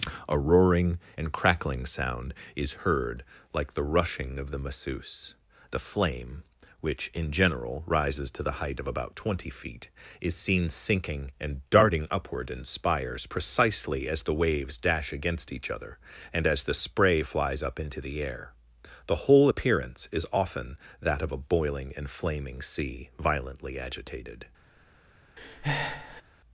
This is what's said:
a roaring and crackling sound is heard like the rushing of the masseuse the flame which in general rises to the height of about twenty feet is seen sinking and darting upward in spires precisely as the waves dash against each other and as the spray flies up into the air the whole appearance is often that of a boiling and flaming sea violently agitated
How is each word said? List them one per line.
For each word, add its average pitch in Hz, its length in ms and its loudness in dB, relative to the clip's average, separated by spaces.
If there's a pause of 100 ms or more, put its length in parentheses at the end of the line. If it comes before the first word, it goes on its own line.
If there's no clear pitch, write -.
(260)
a 76 120 2
roaring 87 600 6 (180)
and 78 160 -4
crackling 73 520 0
sound 62 480 -2 (220)
is - 300 -4
heard 62 400 0 (280)
like 76 200 -2
the 73 100 -2
rushing 73 560 0
of 69 120 -6
the 69 80 -6
masseuse - 760 -6 (360)
the - 80 -4
flame 65 680 -2 (340)
which - 340 -4
in 80 200 -4
general 71 520 0
rises 71 460 0
to - 120 -8
the 71 200 -4
height 69 160 -4
of 65 80 -8
about 64 300 -6
twenty 98 320 -4
feet - 400 -14 (320)
is 85 160 2
seen 90 320 2
sinking 76 720 0
and 69 280 -6
darting 101 420 6
upward 67 380 -4
in 64 140 -8
spires 67 640 -2
precisely 87 840 2
as 78 180 0
the 80 100 2
waves 76 420 2
dash 80 380 0
against 82 360 -2
each - 200 -8
other - 280 -8 (320)
and 82 160 0
as 76 180 4
the 73 100 0
spray 90 480 4
flies 71 400 -2
up 69 180 -6
into 76 220 -6
the 71 200 -6
air 64 300 -8 (540)
the - 160 0
whole 139 260 10
appearance 78 640 0
is 90 220 -2
often 69 440 -2 (260)
that 76 200 -2
of 73 100 -4
a 73 60 -6
boiling 71 580 0
and 73 140 -8
flaming 69 540 -4
sea 65 560 -4
violently 67 580 -4
agitated 62 680 -12 (2000)